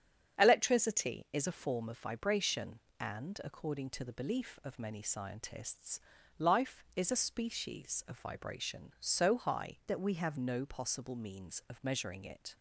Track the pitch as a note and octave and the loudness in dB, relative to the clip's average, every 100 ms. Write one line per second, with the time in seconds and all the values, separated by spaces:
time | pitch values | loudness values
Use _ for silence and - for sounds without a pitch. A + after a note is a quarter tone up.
0 | _ _ _ - G#3 A#3+ - A#3+ A3+ - | _ _ _ 8 10 10 8 4 4 0
1 | B2+ A2 - D3 C#3 - - A#2+ A2+ A2+ | -2 -4 -4 -2 -2 -4 -2 -2 -2 -6
2 | - A2+ G3 G#3 - - F#2 A2+ _ _ | -6 -2 2 2 2 -2 -4 -10 _ _
3 | A2+ G#2 D3+ G3+ - - D#3+ C#3+ C3+ - | -6 -4 -6 -6 -8 -6 -4 -2 -4 -4
4 | B2 A2+ C3+ B3+ A#3+ - C3+ - A2 G#2+ | -6 -4 -2 0 -2 -10 -10 -6 -6 -4
5 | - - G2 G#2 - - - - - - | -4 -4 -6 -8 -10 -8 -10 -10 -10 -10
6 | - - - - D#3+ G#3 C4 - - - | -10 -20 -20 2 6 6 4 -6 -6 -2
7 | F3+ - - - A#3 - - G#2+ - - | 0 2 0 -2 -2 -2 -6 -8 -6 -6
8 | - A#2+ - - G#2+ G2+ - - - - | -6 -10 -8 -6 -6 -4 -6 -6 -14 -8
9 | - - F3 A#3+ - - F#2+ - - F3 | -2 4 6 6 2 0 -2 -10 -4 0
10 | G3 E3+ E3+ D3 B2+ B2 C#3 - - - | 0 0 0 0 0 0 -2 -4 -4 -4
11 | B2+ B2 G#2+ F#2+ F2+ - - - C3 C3 | -6 -6 -6 -8 -10 -12 -12 -6 -2 -2
12 | G2+ G2 F#2+ - - - | -4 -8 -12 -12 -14 -14